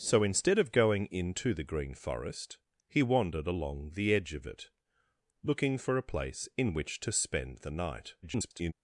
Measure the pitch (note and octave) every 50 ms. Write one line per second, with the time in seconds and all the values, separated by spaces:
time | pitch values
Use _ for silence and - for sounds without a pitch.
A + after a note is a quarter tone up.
0 | - - - A2 G#2 G2+ F#2 - - F3 G3+ A3 F#3 A#2+ - B2 A2+ G#2+ G#2 G2
1 | G#2 - - F#2 F2 F2+ F2+ - - B2+ G#2+ D#2 D2+ - D#2+ D2+ C#2+ C2+ C2+ -
2 | - D2+ B1+ A#1 C2 - - - - - - _ _ _ _ _ _ _ - D3
3 | C3+ A#2 B2+ B2+ G#2+ F2 D#2 D#2+ D2 E2+ F2+ F2 D2+ C#2+ C#2+ C#2+ D2 D2+ D#2 G2+
4 | G#2 G#2 G#2 G2+ F2 - D#2+ C#2 C2+ B1 - - - - _ _ _ _ _ _
5 | _ _ _ _ _ _ _ _ - D3+ C#3+ - D3 C3+ C3+ B2 - - C3 C3
6 | - - - D#2+ C2+ C2+ - - - - _ - C3 A2 D#2+ D#2 D2 - - -
7 | - - - - - - - D2+ B1+ C2 B1+ - - D2 D2 E2+ F2+ E2 B1 G#1+
8 | - - - _ - E2 - A2+ - - _ - F2 E2 - _